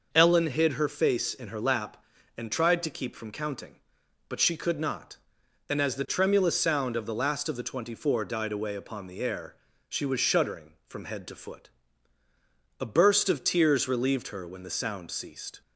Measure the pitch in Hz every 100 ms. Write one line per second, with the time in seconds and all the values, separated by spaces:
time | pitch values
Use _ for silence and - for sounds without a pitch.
0 | _ 160 170 170 165 131 160 131 147 -
1 | 156 123 - - 110 107 123 123 107 -
2 | _ _ _ - 113 - 165 175 156 -
3 | 120 - 110 - 151 131 78 - _ _
4 | _ _ _ 123 - 165 170 151 151 92
5 | - - _ _ _ _ _ 143 143 127
6 | 131 - 190 202 180 - 170 151 127 117
7 | 107 110 139 143 - 123 - 131 113 117
8 | 151 120 98 113 107 104 104 101 - 104
9 | 92 92 123 107 80 - _ _ _ -
10 | 139 131 - 180 127 90 78 - _ -
11 | 87 107 92 98 - 71 - _ _ _
12 | _ _ _ _ _ _ _ _ 117 147
13 | 202 196 - 147 - 175 160 139 - 123
14 | 131 135 - 98 87 92 92 - 120 98
15 | 85 - 85 76 - - _